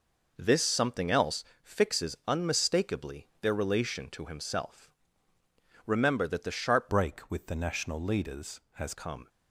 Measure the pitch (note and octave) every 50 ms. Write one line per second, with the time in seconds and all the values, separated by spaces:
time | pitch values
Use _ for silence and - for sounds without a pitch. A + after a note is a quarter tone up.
0 | _ _ _ _ _ _ _ - F2 A2 C3+ D#3+ - - - - A#2+ B2 - -
1 | F2+ F2 G#2 C#3 G2+ - - - - - - _ _ - - - G#3 G#3 - -
2 | - - - _ _ - C3 E3 F3 E3+ D#3 - - - - F3+ G3 - F#2 D2
3 | C#2+ C#2+ C#2 D2+ - _ _ _ - G#2+ G#2+ G#2 G2+ F#2+ G2+ A2 A#2+ - - -
4 | C#2 D2+ - - E2 - D#2+ D2 - - - F#2 C2+ - - - - _ _ _
5 | _ _ _ _ _ _ _ _ _ _ _ _ _ _ _ - _ - A2 A2+
6 | B2+ C#3+ C#3+ A2 F2+ D#2+ F2+ F2 - F#2 - - - - A#2+ B2+ - - G#2 G2+
7 | F#2 D2 - - - - E2+ D#2+ - - E2+ D#2+ E2+ E2+ - - - - D#2 D#2
8 | E2+ F#2+ A2 G#2+ E2 D2 C2+ C#2 D#2 - - - _ _ _ - D#2 C#2+ - -
9 | - E2 D2 C2 B1 _ _ _ _ _